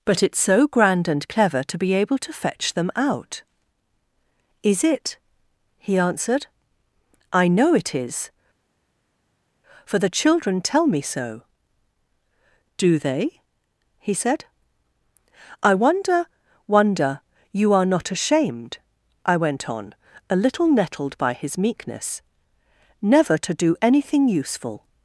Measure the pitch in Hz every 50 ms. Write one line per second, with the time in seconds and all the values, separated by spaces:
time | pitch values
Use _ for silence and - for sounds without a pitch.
0 | _ - 196 - 196 - - - - - 190 214 294 294 - 240 214 190 185 180
1 | 170 175 151 143 - - - 226 214 185 139 127 135 - - 170 196 185 190 190
2 | 208 - 277 254 - - 311 - - 160 - _ - - - 175 170 185 - 233
3 | 269 285 185 117 - _ - - _ _ _ _ _ _ _ _ _ _ _ _
4 | _ _ _ _ _ _ _ _ _ _ _ _ - 214 196 - - 320 294 -
5 | _ - - _ _ _ _ _ _ _ _ _ _ _ _ _ _ - 196 185
6 | 180 180 175 - - - 240 285 - _ _ _ _ _ _ _ _ _ _ _
7 | _ _ _ _ _ _ - 185 180 180 175 202 262 339 339 220 - - - 135
8 | 123 120 156 - - - _ _ _ _ _ _ _ _ _ _ _ _ _ _
9 | _ _ _ _ _ _ _ _ _ _ _ _ _ _ - - _ - - 196
10 | 202 190 - - - 311 330 339 - 214 185 185 - - - 294 339 294 185 143
11 | 135 - - 143 123 117 110 113 _ _ _ _ _ _ _ _ _ _ _ _
12 | _ _ _ _ _ _ _ _ _ _ _ _ _ _ _ - 190 175 165 147
13 | - 143 131 143 214 330 _ _ _ _ _ _ _ _ _ _ _ _ _ _
14 | _ - 202 - - 240 285 - - _ _ _ _ _ _ _ _ _ _ _
15 | _ _ _ _ _ _ _ _ - - - _ - 208 196 185 226 277 349 392
16 | 381 - 359 349 339 _ _ _ _ _ _ _ _ - 208 208 208 208 196 160
17 | 147 135 139 139 _ _ _ _ _ _ - 196 214 208 202 190 185 185 185 175
18 | - - 190 - - - 302 320 294 180 120 117 117 120 - - _ _ _ _
19 | _ _ _ _ _ - 175 170 165 151 139 131 - - 120 110 101 95 - _
20 | _ _ _ - _ _ 190 180 208 262 - - 339 330 294 226 180 - - -
21 | 143 139 - _ 139 123 123 - - 139 - 180 190 233 214 - - - 110 110
22 | - - - - _ _ _ _ _ _ _ _ _ _ _ _ _ _ _ _
23 | 208 202 262 311 311 - 160 151 - - 170 - 175 165 165 - - 233 262 285
24 | 277 - - 285 277 254 196 151 127 - - - - 120 107 104 _ _ _ _